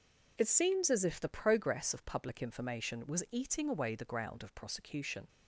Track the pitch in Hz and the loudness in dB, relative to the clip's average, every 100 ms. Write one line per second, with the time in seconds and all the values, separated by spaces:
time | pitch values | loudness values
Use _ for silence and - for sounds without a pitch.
0 | _ _ _ - 220 - 359 381 349 226 | _ _ _ 0 4 6 6 4 4 4
1 | 180 - 156 - 220 220 151 107 - - | 2 0 -6 2 4 6 4 0 -2 -4
2 | - - 127 - 120 - 123 117 - 117 | -4 -4 -4 -4 -6 -4 -4 -2 -4 -6
3 | 117 170 - 240 269 - 302 196 120 110 | -2 -2 -2 -4 -2 -2 0 0 0 -2
4 | 120 117 107 117 117 - 107 - - 147 | -4 -4 -4 -6 -12 -12 -8 -10 -6 -6
5 | 135 196 - _ | -4 -8 -10 _